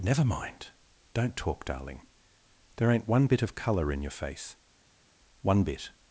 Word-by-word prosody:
Never 140 Hz, -, +4 dB
mind, 110 Hz, -8 st, -4 dB, 0.4 s
don't 115 Hz, +1 st, 0 dB
talk, -, -, -4 dB
darling; 65 Hz, -1 st, -8 dB, 0.8 s
there 115 Hz, +1 st, +4 dB
ain't 115 Hz, -2 st, +3 dB
one 125 Hz, +4 st, +6 dB
bit 130 Hz, -2 st, +4 dB
of 115 Hz, -, -1 dB
colour 90 Hz, -10 st, 0 dB
in 70 Hz, 0 st, -4 dB
your 75 Hz, -, -6 dB
face, -, -, -8 dB, 0.9 s
one 100 Hz, 0 st, +4 dB
bit." -, -, -6 dB
115 Hz, 155 wpm, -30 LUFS, 80-120 Hz, 0.9 s, one